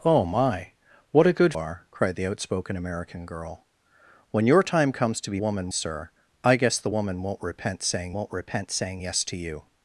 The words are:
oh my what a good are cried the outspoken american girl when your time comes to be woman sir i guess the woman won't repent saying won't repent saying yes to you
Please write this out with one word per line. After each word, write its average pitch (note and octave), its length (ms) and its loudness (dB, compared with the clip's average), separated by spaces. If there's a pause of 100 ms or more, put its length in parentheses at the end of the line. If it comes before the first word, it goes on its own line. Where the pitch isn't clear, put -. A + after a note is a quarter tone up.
oh D#3 220 6
my F#2+ 460 0 (400)
what D#3+ 160 8
a F3+ 60 4
good F3 200 4
are D#2+ 360 -6
cried F#2+ 260 0
the F#2 100 -2
outspoken F#2+ 500 -4
american F2 500 -8
girl E2 400 -12 (640)
when G#2+ 160 2
your D#3+ 160 8
time D3+ 300 2
comes A2+ 300 -2
to - 80 -8
be G2 120 -2
woman G2+ 320 -2
sir D#2 380 -6 (340)
i B2+ 100 6
guess B2 240 2
the G#2 160 -4
woman G2+ 300 -4
won't G2 200 -6
repent F#2 400 -6
saying F2+ 340 -4
won't G#2 200 -6
repent F#2+ 380 -6
saying F#2 320 -4
yes F2+ 240 -4
to F#2+ 120 -8
you D#2+ 280 -8 (180)